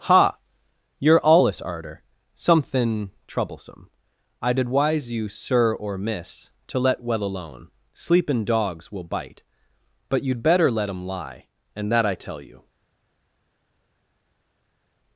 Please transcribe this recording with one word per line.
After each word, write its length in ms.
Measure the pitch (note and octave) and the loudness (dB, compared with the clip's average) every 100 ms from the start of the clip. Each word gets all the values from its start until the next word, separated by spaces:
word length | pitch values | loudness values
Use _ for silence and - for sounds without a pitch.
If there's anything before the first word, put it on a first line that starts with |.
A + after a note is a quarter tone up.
ha! 300 | - F3+ B2 - _ _ _ _ _ _ | 6 6 6 0 _ _ _ _ _ _
You're 240 | C#3+ D#3+ | 4 4
allus 380 | D#3 E3 A#2 - | 6 6 6 -2
arter 400 | - E2+ D#2+ - _ _ _ | -8 -8 -10 -16 _ _ _
somethin' 760 | - - E3 C#3 C3 A#2 G#2+ G2 _ _ | -4 4 4 4 0 0 -2 -6 _ _
troublesome. 640 | - G#2 D#2+ - - F#2+ _ _ _ _ _ | -4 -4 -6 -16 -20 -20 _ _ _ _ _
I'd 160 | A#2+ B2+ | -2 0
adwise 540 | B2 C3 D3+ D#3 A#2+ | 0 0 0 -2 -4
you, 180 | A#2 G#2+ | -4 -4
sir 460 | - - B2 A2+ | -8 0 2 2
or 220 | A2 G#2 F#2+ | 0 -6 -4
miss, 500 | G#2+ G2 E2+ - - _ - | -4 -6 -8 -16 -20 _ -8
to 120 | C3 | 0
let 240 | B2+ B2+ | 0 0
well 200 | A#2 A2 | -2 -2
alone. 440 | G2+ F#2+ E2 B1 - _ _ | -2 -6 -10 -14 -20 _ _
Sleepin' 500 | - - F3 E3+ B2 | -16 2 2 4 -2
dogs 480 | G#2+ A2+ G2+ E2+ - | 0 0 0 -6 -12
will 120 | G2+ | -12
bite; 400 | E2+ F#2+ C#2 - _ _ _ _ _ _ _ | -6 -8 -8 -18 _ _ _ _ _ _ _
but 140 | C3+ | -2
you'd 180 | C3+ B2 | -2 0
better 300 | C#3 F#3 D#3 | 2 4 2
let 180 | A2 G2+ | 0 -2
'em 160 | F#2 | -4
lie 400 | F#2 F#2+ C#2+ B1+ _ _ _ | -6 -8 -8 -14 _ _ _
and 160 | G#2+ G#2 | -6 0
that 160 | A#2 G#2+ | 2 0
I 80 | |
tell 260 | F#2+ - D2+ | -2 -8 -12
you." 220 | C2 B1+ _ _ _ _ _ _ _ _ _ _ _ _ _ _ _ _ _ _ _ _ _ _ _ _ _ | -12 -20 _ _ _ _ _ _ _ _ _ _ _ _ _ _ _ _ _ _ _ _ _ _ _ _ _